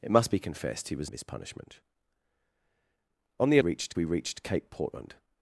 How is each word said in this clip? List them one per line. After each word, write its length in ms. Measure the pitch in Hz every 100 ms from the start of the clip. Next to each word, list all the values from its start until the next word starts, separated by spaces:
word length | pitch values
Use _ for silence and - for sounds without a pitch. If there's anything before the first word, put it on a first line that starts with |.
It 100 | 113
must 220 | 113 113
be 80 | 98
confessed 500 | - 73 67 55 -
he 60 |
was 160 | 67 73
of 60 |
his 100 | 57
punishment. 580 | - 53 50 - - - _ _ _ _ _ _ _ _ _ _ _ _ _ _ _ _
On 120 | 131
the 80 | 147
reached 380 | 113 - -
we 100 | -
reached 380 | 82 85 - -
Cape 280 | - 92 _
Portland. 440 | - 78 - - - _ _